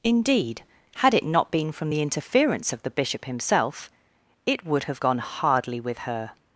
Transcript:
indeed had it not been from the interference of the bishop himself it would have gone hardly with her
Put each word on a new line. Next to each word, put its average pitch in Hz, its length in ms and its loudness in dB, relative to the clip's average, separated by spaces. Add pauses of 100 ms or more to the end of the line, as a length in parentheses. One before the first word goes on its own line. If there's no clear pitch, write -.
indeed 226 600 2 (320)
had 262 180 4
it 180 100 4
not 160 280 0
been 156 200 0
from 156 200 -4
the 151 120 0
interference 151 720 0
of 123 100 -10
the - 80 -4
bishop - 340 -4
himself 127 680 0 (540)
it 254 200 -2
would 147 200 0
have 139 160 -6
gone 127 200 2
hardly 123 640 0
with 120 180 -6
her 113 340 -6 (220)